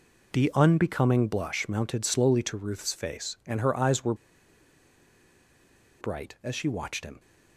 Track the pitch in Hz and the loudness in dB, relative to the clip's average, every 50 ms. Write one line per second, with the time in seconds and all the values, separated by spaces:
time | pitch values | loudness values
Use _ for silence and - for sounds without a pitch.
0 | _ _ _ _ _ _ - 127 135 151 - 139 147 160 165 156 175 165 - - | _ _ _ _ _ _ 0 2 2 2 6 6 6 6 6 4 2 0 2 2
1 | 131 123 123 123 120 107 107 101 85 78 - - - - 104 107 113 - - 113 | 4 4 4 4 2 2 0 -4 -4 -4 -6 -8 -6 -4 -2 -2 -2 -2 -2 -4
2 | 107 - - 127 123 135 127 120 113 - - 101 98 101 101 - - - - - | -2 -2 2 2 4 4 4 2 0 -2 -8 -6 -6 -6 -6 -6 -6 -8 -8 -6
3 | - 82 - - - - - _ _ 127 117 110 113 135 - 123 131 131 135 127 | -8 -8 -8 -8 -10 -12 -12 _ _ -6 -4 0 0 0 0 2 2 2 0 0
4 | - 120 113 - _ _ _ _ _ _ _ _ _ _ _ _ _ _ _ _ | 0 -2 -4 -4 _ _ _ _ _ _ _ _ _ _ _ _ _ _ _ _
5 | _ _ _ _ _ _ _ _ _ _ _ _ _ _ _ _ _ _ _ _ | _ _ _ _ _ _ _ _ _ _ _ _ _ _ _ _ _ _ _ _
6 | - 110 85 73 73 - - _ - 123 123 - - 151 117 90 - - - - | -8 -6 -6 -6 -10 -14 -16 _ -10 -8 -8 -4 -4 -4 -4 -4 -8 -8 -10 -10
7 | - 78 - - _ _ _ _ _ _ _ | -10 -12 -16 -18 _ _ _ _ _ _ _